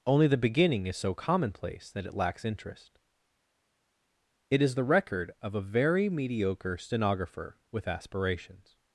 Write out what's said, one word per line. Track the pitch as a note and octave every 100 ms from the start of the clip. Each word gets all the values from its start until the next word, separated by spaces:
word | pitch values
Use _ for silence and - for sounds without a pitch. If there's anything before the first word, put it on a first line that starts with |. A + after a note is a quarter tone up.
"Only | - C#3+
the | D#3 C3
beginning | A#2 A#2+ F3 A2+ F#2
is | -
so | G2
commonplace | F2+ - F#3 A#2+ - F2+ F2 -
that | G#2 F2+
it |
lacks | G2+ F2+ -
interest. | A2+ G#2+ - F#2 - _ _ _ _ _ _ _ _ _ _ _ _ _ _ _ _
It | C3+
is | C#3+
the | B2+
record | B2+ F3 - F#2 F2 -
of | A2
a | G#2
very | G2 A2+ D3 F3+ G3+
mediocre | E3 C3 A#2 F#2+ F#2 F#2 F2+
stenographer | - A#2 G#2 F#2+ F2 - E2 - _
with | A2+ F#2+
aspirations." | E2 - G2 F#2+ F2+ - F#2+ _ _ _